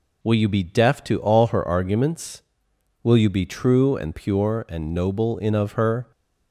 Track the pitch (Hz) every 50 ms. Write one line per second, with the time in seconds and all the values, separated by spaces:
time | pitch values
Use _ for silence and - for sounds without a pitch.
0 | _ _ _ _ _ 110 117 113 107 104 92 101 90 82 _ 117 113 123 147 -
1 | - - 110 - - 101 107 113 117 113 - 98 - - 87 90 92 92 101 110
2 | 131 156 170 - - - - - _ _ _ _ _ _ _ _ _ _ _ _
3 | _ 117 120 117 107 104 90 98 92 - - - - 127 127 127 135 139 135 -
4 | - 78 - - - 107 98 98 104 107 110 113 110 - 82 82 78 78 82 87
5 | 90 95 98 107 113 117 113 - 101 110 107 107 104 104 - - 110 113 113 123
6 | 123 _ _ _ _ _ _ _ _ _